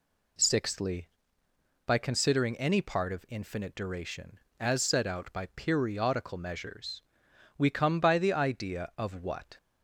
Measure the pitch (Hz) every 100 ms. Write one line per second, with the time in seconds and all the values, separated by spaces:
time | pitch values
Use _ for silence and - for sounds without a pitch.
0 | _ _ _ - - 113 - - 95 87
1 | 87 _ _ _ _ _ _ _ - 120
2 | - 120 - 135 120 117 139 202 - 98
3 | 92 92 - 110 98 107 95 - 98 90
4 | 85 - 85 - _ _ 113 131 - 139
5 | 104 90 - 95 92 - - 160 120 101
6 | 120 127 - 92 87 85 - - - -
7 | _ _ _ _ - - 143 - 151 165
8 | 165 170 196 170 139 120 98 87 87 -
9 | 107 92 87 - - - _ _